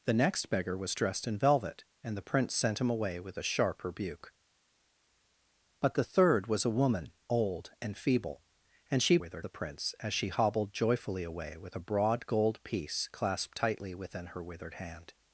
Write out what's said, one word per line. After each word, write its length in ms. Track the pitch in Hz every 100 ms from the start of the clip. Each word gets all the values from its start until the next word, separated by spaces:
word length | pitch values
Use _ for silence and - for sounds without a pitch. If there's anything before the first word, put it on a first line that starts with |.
The 80 | -
next 340 | 113 151 - -
beggar 280 | 98 92
was 200 | 92 95
dressed 320 | - 101 - -
in 100 | 104
velvet, 460 | 139 143 92 - - _
and 140 | - 104
the 60 |
Prince 320 | - 135 123
sent 260 | - 117 107
him 80 | 127
away 300 | 113 104 87
with 180 | 95 -
a 60 |
sharp 400 | - - 104 -
rebuke. 500 | 92 87 92 73 - _ _ _ _ _ _ _ _ _ _ _ _ _ _ _
But 140 | 135
the 100 | -
third 440 | 123 - 185 117 107
was 180 | 107
a 100 | 123
woman, 380 | 110 139 98 78 _ -
old 420 | 120 104 85 - -
and 140 | 104
feeble, 460 | 98 - 123 85 71 _ _ _ _ _
and 140 | 131
she 140 | - 175
withered 300 | 87 85
the 60 | -
Prince 460 | - 78 71 - -
as 160 | 110
she 140 | - 98
hobbled 440 | - 110 107 101
joyfully 520 | - 113 120 - 92
away 320 | 85 82 78 80
with 180 | 95
a 120 | 90 85
broad 400 | 104 107 120 -
gold 360 | 110 110 110
piece 460 | - 104 73 - -
clasped 480 | - 101 92 - -
tightly 380 | 113 107 95
within 320 | 92 92 92 87
her 180 | 90
withered 300 | 87 85 85
hand. 380 | - 90 82 85 _ _